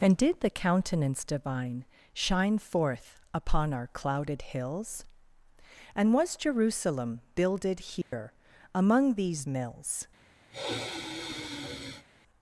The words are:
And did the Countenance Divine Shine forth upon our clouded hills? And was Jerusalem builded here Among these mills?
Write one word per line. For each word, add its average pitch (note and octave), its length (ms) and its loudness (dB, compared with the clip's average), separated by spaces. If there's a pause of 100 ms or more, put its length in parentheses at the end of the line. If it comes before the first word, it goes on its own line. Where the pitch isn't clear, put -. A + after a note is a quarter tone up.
And F#3+ 140 8
did D4+ 220 4
the G#3+ 100 2
Countenance F3 720 0
Divine B2+ 640 -4 (260)
Shine G3 460 2
forth D#3 640 -2 (140)
upon D3+ 360 4
our B2 140 -4
clouded C#3+ 560 -4
hills? D3 640 -6 (920)
And G#3 160 4
was C#4 240 2
Jerusalem F3 880 0 (140)
builded F#3 440 0
here - 540 -8 (400)
Among A#3 400 4
these F3 340 -2
mills? - 580 -6 (2250)